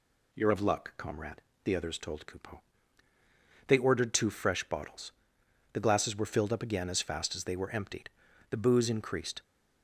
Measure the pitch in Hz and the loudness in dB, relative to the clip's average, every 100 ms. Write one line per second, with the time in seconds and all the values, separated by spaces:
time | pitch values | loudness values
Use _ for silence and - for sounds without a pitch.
0 | _ _ _ - 107 98 101 78 - - | _ _ _ 2 2 4 2 0 -4 -10
1 | - 73 76 - _ _ - 90 82 - | -10 -8 -12 -14 _ _ -2 0 -2 -8
2 | - 78 - - - - _ _ _ _ | -8 -10 -10 -18 -18 -20 _ _ _ _
3 | _ _ _ _ _ - - 135 131 123 | _ _ _ _ _ -20 4 6 6 4
4 | 120 - 110 - 101 90 - 78 - - | 4 2 0 2 0 0 -2 -6 -6 -14
5 | - _ _ _ _ _ _ 113 107 104 | -18 _ _ _ _ _ _ 0 4 4
6 | - 104 107 120 104 110 - 98 90 87 | 2 -4 -2 0 0 -2 -2 -4 -2 -4
7 | - 78 - - - 90 95 110 98 - | -4 -4 -6 -6 -6 -6 -4 -6 -6 -10
8 | - _ _ _ _ 120 117 123 117 110 | -14 _ _ _ _ 0 4 4 4 -2
9 | - 87 - - _ _ _ _ | -4 -6 -6 -12 _ _ _ _